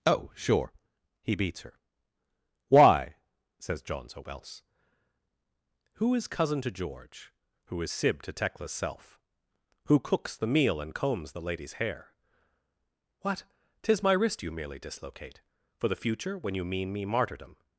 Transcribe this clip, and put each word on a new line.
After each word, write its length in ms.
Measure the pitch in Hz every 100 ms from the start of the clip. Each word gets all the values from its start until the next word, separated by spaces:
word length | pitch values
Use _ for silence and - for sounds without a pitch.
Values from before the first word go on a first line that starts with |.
Oh, 260 | - 160 -
sure 380 | - - 95 64 - _ _ _ _
he 140 | -
beats 260 | 95 92 -
her 160 | 58 _ _ _ _ _ _ _ _ _ _
why 460 | 139 135 76 67 - _ _ _ _
says 220 | - 78
John 260 | - 69 60
so 160 | -
else, 380 | 65 71 - - _ _ _ _ _ _ _ _ _ _ _ _ _
Who 200 | _ 233
is 120 | 247 -
cousin 340 | - 156 147
to 100 | 127
George 640 | 95 80 64 - - - _ _ _
who 160 | _ 87
is 100 | 82
sib 300 | - 139 76
to 100 | -
Tecla's 380 | - 101 - 82
self 480 | - 82 - - _ _ _ _ _ _ _
Who 140 | - 147
cooks 360 | - 190 -
the 120 | - 110
meal 340 | 151 127 78
and 140 | 76
combs 380 | - 139 110 76
the 100 | 87
lady's 320 | 85 85 73
hair? 400 | - 113 - - _ _ _ _ _ _ _ _ _ _ _
What? 220 | 196 185 - _ _ _
'Tis 220 | - 220
my 80 | 190
wrist 300 | 190 220 -
you 100 | 82
merely 280 | 80 73 67
dislocate 640 | 73 - 69 - 67 - _ _ _ _
For 100 | 110
the 80 | 95
future 420 | 117 110 185 190
when 160 | 110
you 100 | 95
mean 280 | 90 95 95
me 140 | 101 98
martyrdom? 520 | 117 117 82 69 78 _